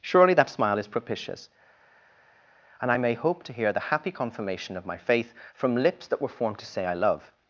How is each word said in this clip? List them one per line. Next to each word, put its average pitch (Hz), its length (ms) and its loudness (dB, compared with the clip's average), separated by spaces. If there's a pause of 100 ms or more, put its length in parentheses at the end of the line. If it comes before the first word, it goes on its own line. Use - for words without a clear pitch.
Surely 185 300 6
that 151 160 4
smile 104 300 0
is 104 80 -6
propitious! - 600 -8 (1300)
and 123 120 0
I 120 80 2
may 117 160 2
hope 170 300 -2
to - 80 -14
hear 110 200 0
the 98 160 -6
happy 156 220 -2
confirmation 98 640 -8
of 90 80 -10
my 90 140 -8
faith 120 340 0 (220)
from 127 200 0
lips 135 340 0
that - 120 -2
were 139 80 -2
formed 107 300 -4
to - 80 -18
say 95 180 -6
'I 90 80 -2
love!'" 87 400 -2 (160)